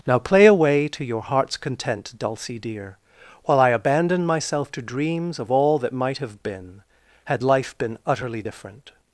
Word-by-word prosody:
Now 125 -1 +4
play 195 +9 +7
away 150 -8 +5
to 150 -1 -8
your 115 -3 -5
heart's 135 +4 -1
content, 120 -5 -6
Dulcie 110 +3 -7
dear, 105 -4 -11 0.5
while 140 - +3
I 130 -1 +7
abandon 165 - +1
myself 155 -3 -2
to - - -9
dreams 155 +7 -4
of - - -8
all 145 +3 +4
that - - -5
might 130 +1 -3
have 110 -8 -11
been, 95 -2 -11 0.4
had 120 - -3
life 130 -1 +1
been 115 -1 -5
utterly 125 -6 -4
different. - - -15
130 Hz, 170 wpm, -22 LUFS, 115-150 Hz, 0.5 s, play